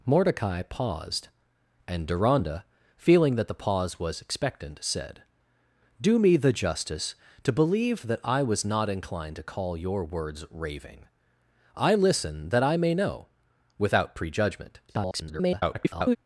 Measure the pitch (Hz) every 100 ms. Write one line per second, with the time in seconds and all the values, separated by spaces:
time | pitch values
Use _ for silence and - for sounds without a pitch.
0 | - 151 190 - 104 90 - - 123 78
1 | - - - _ _ _ _ _ - 87
2 | 78 87 110 143 78 80 - _ _ _
3 | - 175 151 120 104 - - 95 92 -
4 | 85 80 - - 135 - 80 76 - -
5 | - - _ _ _ _ _ _ _ _
6 | 151 233 202 165 135 113 90 78 - 78
7 | - - _ - - 117 156 208 240 233
8 | 110 113 117 131 135 101 104 107 104 95
9 | - 87 78 76 - - 90 85 92 98
10 | 80 85 78 76 78 82 80 73 - 65
11 | 67 _ _ _ _ _ _ - 170 208
12 | 190 - 85 76 76 120 135 170 170 170
13 | 196 64 - _ _ _ _ - 101 107
14 | - - 85 80 104 - - - _ 110
15 | 95 - 80 78 180 180 - - - -
16 | 208 240